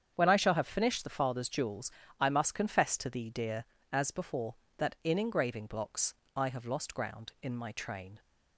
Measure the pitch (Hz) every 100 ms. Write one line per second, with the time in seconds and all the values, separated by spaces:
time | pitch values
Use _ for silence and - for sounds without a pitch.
0 | _ - 175 202 196 165 135 - 233 -
1 | - - 131 123 123 - 117 104 - -
2 | - - 139 143 151 - 208 - 151 -
3 | 127 123 113 117 113 110 - _ _ 139
4 | 143 - - 139 117 - _ - 147 -
5 | 165 175 226 190 123 117 107 110 104 -
6 | - - _ - 135 123 117 139 - -
7 | 110 110 110 _ 127 120 113 - - 101
8 | 92 107 _ _ _